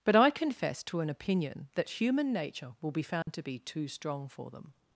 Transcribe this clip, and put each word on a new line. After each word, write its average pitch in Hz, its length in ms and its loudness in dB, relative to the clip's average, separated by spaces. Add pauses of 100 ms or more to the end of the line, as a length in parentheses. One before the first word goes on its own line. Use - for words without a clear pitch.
But 208 120 6
I 254 160 10
confess 240 520 -2
to - 180 -4
an 151 100 0
opinion 147 640 -2
that - 260 -2
human 262 320 2
nature 143 480 -6
will 156 100 -2
be 151 120 -2
found 165 300 -4
to 156 100 -8
be 131 160 -6
too 151 280 -6
strong 143 400 -6
for 127 220 -12
them. 135 240 -16 (220)